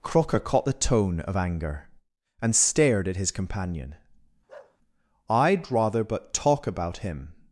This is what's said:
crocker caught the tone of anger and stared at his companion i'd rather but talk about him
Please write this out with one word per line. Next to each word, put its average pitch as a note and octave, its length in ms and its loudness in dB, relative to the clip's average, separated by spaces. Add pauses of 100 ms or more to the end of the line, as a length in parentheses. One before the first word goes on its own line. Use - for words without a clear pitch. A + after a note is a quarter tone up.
crocker - 380 2
caught - 260 0
the C3+ 80 0
tone G2 480 2
of F#2+ 160 -4
anger E2 540 -4 (520)
and A2+ 140 0
stared A2 540 2
at F#2 80 -4
his F#2+ 160 -2
companion F2 640 -6 (1300)
i'd D#3+ 420 2
rather A2 320 2
but - 300 -6
talk - 340 2
about F2 320 -4
him D2+ 380 -10 (160)